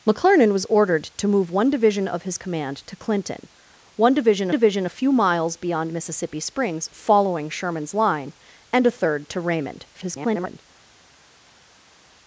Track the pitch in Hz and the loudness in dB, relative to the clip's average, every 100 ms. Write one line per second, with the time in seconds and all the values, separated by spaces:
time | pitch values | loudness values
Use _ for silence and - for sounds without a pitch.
0 | - 214 370 381 220 196 180 208 202 160 | 0 2 4 6 6 2 2 2 4 2
1 | 151 - 202 202 175 180 262 277 214 202 | -2 -4 0 2 2 0 0 4 2 2
2 | 190 175 190 175 185 165 139 139 - - | -4 -4 -6 -8 -6 -4 -4 -8 -14 -12
3 | - 208 - - - _ _ _ _ - | -4 -2 -4 -12 -14 _ _ _ _ 0
4 | 233 269 226 196 190 233 220 196 180 - | 2 4 2 2 0 2 2 2 -4 -2
5 | 262 262 190 170 165 156 175 165 160 165 | 0 2 2 2 -2 -4 -4 -2 -2 -6
6 | - 165 170 156 - - 233 160 - - | -8 -8 -8 -8 -8 -4 -4 -4 -10 -8
7 | - 208 196 170 151 - 180 165 151 202 | 4 4 4 -2 -6 -8 -6 -6 -6 0
8 | 220 151 139 - - - _ 254 247 - | 0 0 -6 -16 -20 -20 _ 2 2 2
9 | 170 147 147 185 170 165 131 - - - | -2 -2 -6 -6 -2 -2 -4 -10 -18 -10
10 | 185 135 156 180 180 - _ _ _ _ | -10 -4 -2 -2 -4 -10 _ _ _ _
11 | _ _ _ _ _ _ _ _ _ _ | _ _ _ _ _ _ _ _ _ _
12 | _ _ | _ _